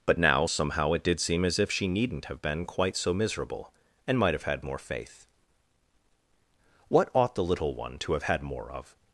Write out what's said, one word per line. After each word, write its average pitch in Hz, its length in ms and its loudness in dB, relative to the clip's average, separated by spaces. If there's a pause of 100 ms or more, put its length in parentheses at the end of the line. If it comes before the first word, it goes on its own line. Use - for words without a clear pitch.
But 76 120 4
now 78 300 4
somehow 76 480 0
it 80 100 -2
did 87 160 2
seem 87 240 0
as 90 160 0
if 101 120 2
she 98 160 -2
needn't 92 380 -2
have - 160 -10
been 80 240 -2
quite 95 300 -2
so 90 180 0
miserable, 92 580 -4 (360)
and 131 100 0
might 92 160 4
have 73 100 -4
had 69 200 -2
more 67 140 -6
faith. - 500 -10 (1600)
"What - 260 4
ought 123 220 4
the 95 80 0
Little 82 320 0
One 62 240 -10
to - 140 0
have 73 100 -2
had 78 180 0
more 64 300 -8
of?" 67 240 -12 (180)